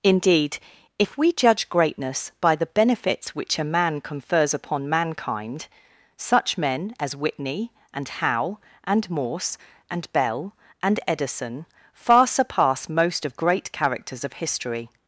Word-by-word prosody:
Indeed, 180 Hz, -6 st, +5 dB, 0.4 s
if 205 Hz, +4 st, +1 dB
we 320 Hz, +4 st, +5 dB
judge 235 Hz, -9 st, +4 dB
greatness 145 Hz, -6 st, 0 dB
by 165 Hz, -2 st, +5 dB
the 165 Hz, +2 st, -1 dB
benefits 215 Hz, -1 st, +1 dB
which -, -, -1 dB
a -, -, 0 dB
man 160 Hz, -1 st, +1 dB
confers 150 Hz, +2 st, 0 dB
upon 145 Hz, -1 st, -4 dB
mankind, 155 Hz, -6 st, -3 dB, 0.5 s
such 245 Hz, -4 st, +2 dB
men 160 Hz, -, -2 dB
as 145 Hz, 0 st, -3 dB
Whitney 150 Hz, -, -4 dB, 0.2 s
and 140 Hz, -1 st, -6 dB
Howe 170 Hz, -, -1 dB, 0.2 s
and 205 Hz, +2 st, +1 dB
Morse 155 Hz, +1 st, -3 dB, 0.3 s
and 175 Hz, -1 st, -6 dB
Bell 200 Hz, -, 0 dB, 0.3 s
and 195 Hz, +3 st, +2 dB
Edison 140 Hz, -3 st, -3 dB, 0.3 s
far 240 Hz, +2 st, +7 dB
surpass 250 Hz, -, +1 dB
most 165 Hz, 0 st, +1 dB
of 135 Hz, -5 st, -6 dB
great 175 Hz, +3 st, 0 dB
characters 130 Hz, -3 st, -3 dB
of 140 Hz, -, -6 dB
history. 120 Hz, -8 st, -4 dB
160 Hz, 135 wpm, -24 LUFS, 140-190 Hz, 0.5 s, far